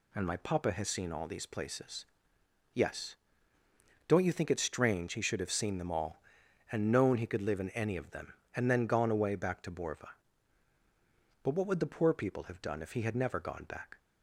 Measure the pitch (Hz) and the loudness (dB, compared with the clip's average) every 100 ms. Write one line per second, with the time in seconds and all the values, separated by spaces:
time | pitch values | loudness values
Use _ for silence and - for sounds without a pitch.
0 | _ 107 90 87 - 156 113 92 101 - | _ -4 -2 -2 0 0 2 0 -4 -4
1 | 87 78 82 95 - - 73 - - - | -4 -4 -4 -6 -8 -8 -6 -8 -10 -14
2 | - _ _ _ _ _ _ 123 98 - | -14 _ _ _ _ _ _ -2 0 -2
3 | - - _ _ _ _ _ _ _ _ | -12 -14 _ _ _ _ _ _ _ _
4 | - 165 180 160 156 139 - - 120 92 | 4 6 6 0 0 0 0 2 4 4
5 | 87 - 98 104 90 - 107 95 87 82 | -2 -4 -2 -2 -2 0 -2 -2 -2 -2
6 | 80 - - - _ _ - 113 107 123 | -2 -8 -20 -20 _ _ -6 0 4 6
7 | 131 120 113 113 101 95 92 117 107 90 | 6 4 0 -2 0 0 -2 -2 -4 -4
8 | 73 76 78 - _ - 123 123 113 117 | -8 -12 -14 -20 _ -2 2 2 4 2
9 | 117 107 104 98 95 90 - 87 82 76 | 4 2 2 0 -4 -6 -10 -8 -8 -8
10 | - - _ _ _ _ _ _ _ _ | -14 -20 _ _ _ _ _ _ _ _
11 | _ _ _ _ - 165 190 185 160 - | _ _ _ _ -2 0 0 0 -2 4
12 | 165 156 101 - - 90 - 78 78 123 | 4 4 -2 -4 -10 -8 -6 -6 -4 -2
13 | 110 117 127 87 78 71 - - - - | -2 0 -2 -2 -6 -10 -10 -12 -12 -18
14 | _ _ | _ _